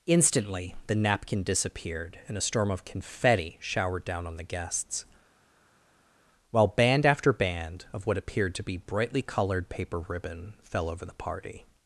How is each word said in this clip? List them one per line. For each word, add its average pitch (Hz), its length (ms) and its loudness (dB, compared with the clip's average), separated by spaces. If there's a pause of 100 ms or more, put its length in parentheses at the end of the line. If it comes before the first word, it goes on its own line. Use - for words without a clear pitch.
Instantly 101 640 4 (140)
the 107 80 2
napkin 104 480 0
disappeared 85 720 -4 (100)
and 107 100 -6
a 95 40 -4
storm 101 300 2
of 92 160 -2
confetti 95 760 0
showered 92 460 -2
down 85 200 -4
on 82 120 -10
the 85 60 -10
guests, - 600 -6 (1500)
while 110 160 6
band 127 380 4
after 143 260 6
band 87 600 -2
of 107 140 -4
what 101 100 2
appeared 95 380 -2
to - 80 -8
be 95 140 -6
brightly 113 440 -2
colored 95 480 0
paper 87 300 -6
ribbon 85 640 -8
fell 85 260 -4
over 90 160 -8
the 92 80 -14
party. - 540 -8 (180)